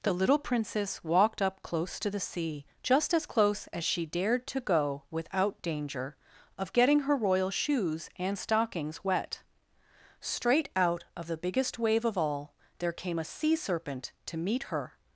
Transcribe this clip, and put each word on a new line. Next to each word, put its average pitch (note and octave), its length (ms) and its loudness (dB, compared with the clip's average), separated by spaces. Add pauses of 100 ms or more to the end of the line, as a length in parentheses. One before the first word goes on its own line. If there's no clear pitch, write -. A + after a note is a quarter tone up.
The F#3+ 100 0
little G3 260 4
princess A3 640 -2
walked F3+ 380 2
up F#3+ 200 -2
close - 380 -4
to G#3 100 -2
the G3 100 -2
sea, D#3+ 460 -4 (160)
just - 320 2
as D#4+ 140 2
close G#3 400 2
as E3+ 160 -6
she E3+ 220 -2
dared G3+ 420 0
to - 120 -4
go D3 520 2
without F#3 500 -2
danger C#3+ 540 -4 (420)
of F#3+ 160 -6
getting C#4 280 6
her C#4 140 2
royal F#3+ 360 2
shoes F#3+ 680 0
and F#3+ 200 -2
stockings G3+ 680 -2
wet. F#3 380 -2 (760)
Straight - 560 0
out F3 280 2 (120)
of E3 120 -8
the E3 100 -2
biggest F#3 400 -2
wave A3 280 2
of G#3+ 120 0
all D3 360 -2 (260)
there F3 120 0
came E3+ 280 -4
a D#3+ 40 -2
sea D#4 320 0
serpent D#3+ 560 -4 (140)
to - 120 -6
meet G3 260 -2
her. C#3 300 -4 (220)